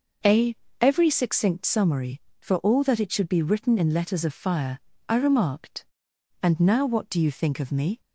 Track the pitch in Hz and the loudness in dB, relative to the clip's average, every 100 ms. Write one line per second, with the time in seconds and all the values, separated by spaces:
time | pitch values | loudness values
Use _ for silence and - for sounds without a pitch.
0 | _ _ 202 214 233 - - - 254 285 | _ _ 2 2 0 -4 -20 0 0 2
1 | 339 - 247 - 202 175 - 220 185 139 | 0 0 -2 0 -2 -2 -2 0 0 0
2 | 127 135 - _ - 196 202 254 277 226 | -4 -10 -16 _ -4 0 2 2 2 0
3 | 202 - 180 175 156 214 - 226 156 160 | -2 -2 0 0 0 0 0 2 2 0
4 | 170 175 160 - 190 170 131 135 _ - | -2 -4 -4 -4 -4 -2 -4 -8 _ -20
5 | - 226 285 277 160 131 - - _ _ | -4 0 2 2 0 -4 -12 -18 _ _
6 | _ _ _ _ 175 160 175 240 277 226 | _ _ _ _ 0 4 4 2 0 -2
7 | - 170 156 - 156 139 135 139 147 226 | -4 -2 -2 0 -4 -2 -4 -2 -2 -4
8 | _ | _